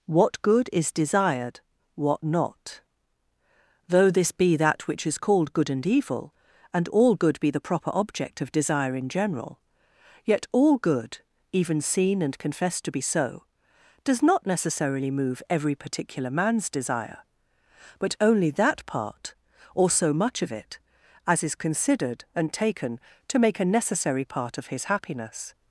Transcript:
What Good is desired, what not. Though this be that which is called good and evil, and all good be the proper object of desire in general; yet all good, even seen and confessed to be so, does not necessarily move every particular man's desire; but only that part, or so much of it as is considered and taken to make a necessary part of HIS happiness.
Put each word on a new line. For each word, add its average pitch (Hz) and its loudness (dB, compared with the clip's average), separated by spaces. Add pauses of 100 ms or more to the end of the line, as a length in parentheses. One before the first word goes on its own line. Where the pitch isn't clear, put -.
What 170 2
Good 226 2
is 165 0
desired, 151 0 (340)
what 143 -2
not. - -4 (1040)
Though 185 6
this 180 2
be 180 4
that 156 2
which - -6
is 156 -4
called 185 2
good 147 0
and 131 -4
evil, 147 -2 (400)
and 175 0
all 226 4
good 160 2
be 147 2
the 135 -4
proper - -4
object - -4
of 135 -6
desire 143 0
in 131 -6
general; 180 -4 (680)
yet - 0
all 277 4
good, 127 -2 (320)
even 165 0
seen 190 0
and 135 -2
confessed - -4
to 165 -4
be 135 -4
so, 123 -2 (580)
does 262 0
not 339 4
necessarily 139 -2
move 135 -2
every 147 0
particular - -8
man's 202 0
desire; 123 -4 (800)
but 190 -2
only 214 4
that 208 0
part, - -8 (400)
or 185 4
so 160 2
much 196 -2
of 175 -4
it - -12 (480)
as 170 2
is 156 -4
considered 156 -2
and 160 -2
taken 151 -4 (280)
to - 0
make 226 4
a 185 2
necessary 175 0
part 120 -6
of 135 -10
HIS - -8
happiness. 131 -6 (160)